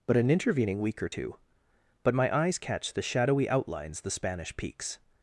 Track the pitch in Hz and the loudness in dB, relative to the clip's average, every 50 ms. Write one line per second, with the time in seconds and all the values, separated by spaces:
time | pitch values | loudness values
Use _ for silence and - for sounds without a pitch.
0 | _ - 120 120 117 127 156 190 - 240 180 135 113 98 92 104 104 110 107 - | _ 4 4 6 6 6 4 4 4 2 2 2 2 2 0 0 0 -2 -2 -2
1 | 92 82 - - 64 62 - _ _ _ _ _ _ _ _ _ _ _ _ _ | -6 -4 -4 -6 -6 -6 -8 _ _ _ _ _ _ _ _ _ _ _ _ _
2 | _ 127 123 135 131 110 - 143 160 180 180 - - - 110 - - - - 98 | _ 2 2 4 2 2 2 0 0 0 -2 -4 -4 -4 -6 -4 -6 -6 -6 -6
3 | 98 - - 127 123 131 139 139 135 - 131 135 - - 80 78 76 78 80 - | -6 -2 0 2 2 4 2 2 2 2 0 0 0 -2 -8 -8 -8 -10 -12 -8
4 | - 95 - - - 95 92 87 80 - - - - 80 - - - - - - | -8 -6 -6 -4 -4 -4 -4 -6 -8 -10 -8 -8 -8 -8 -8 -8 -10 -10 -10 -12
5 | _ _ _ _ | _ _ _ _